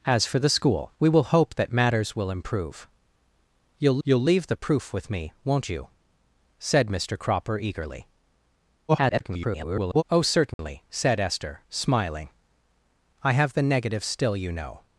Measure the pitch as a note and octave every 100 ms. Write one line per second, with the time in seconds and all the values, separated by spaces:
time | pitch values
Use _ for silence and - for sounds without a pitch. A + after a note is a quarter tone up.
0 | - A#2+ - C3+ D3 - D3 E2+ C2 _
1 | D#3 D#3+ - E3 D#3 - G2+ A#2+ B2 A2+
2 | A2 A2+ F#2+ F#2 - G#2+ D#2+ - - _
3 | _ _ _ _ _ _ _ _ C#3+ C3
4 | C3+ B2+ C3+ F#3 - C#3 - D3 - G2
5 | - F#2+ D#2 _ C3+ C#3 - D#2+ - _
6 | _ _ _ _ _ _ - D3+ A2+ F#2+
7 | - G2 - F#2 - G#2+ G#2+ - D2+ B1+
8 | - _ _ _ _ _ _ _ - -
9 | C3 - - F2 F2 G2 - G2 F#2 D3
10 | - E3+ D#3+ F3 D3+ - D#2 C#2 _ -
11 | C#3 G#2+ F#2 - D#2 - _ - - B2
12 | F2+ D#2 D#2 _ _ _ _ _ _ _
13 | _ _ C#3 B2+ D3 D3 C#3 C3+ A2+ G#2+
14 | - - B2+ G2+ F2+ E2+ C#2+ - _